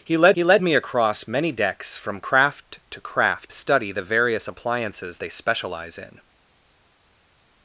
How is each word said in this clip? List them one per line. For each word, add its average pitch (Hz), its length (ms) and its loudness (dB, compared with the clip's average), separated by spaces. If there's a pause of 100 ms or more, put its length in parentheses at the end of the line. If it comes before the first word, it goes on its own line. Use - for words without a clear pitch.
He 165 140 0
led 170 200 8
he 175 140 2
led 180 180 6
me 170 120 2
across 117 540 0
many 143 240 0
decks 104 440 -4
from 101 240 -8
craft - 600 0 (100)
to - 100 -14
craft - 520 -2
study 120 400 0
the 95 120 -4
various 113 440 0
appliances 107 720 -6
they 87 100 -8
specialize 85 680 -6
in. 98 240 -18 (1400)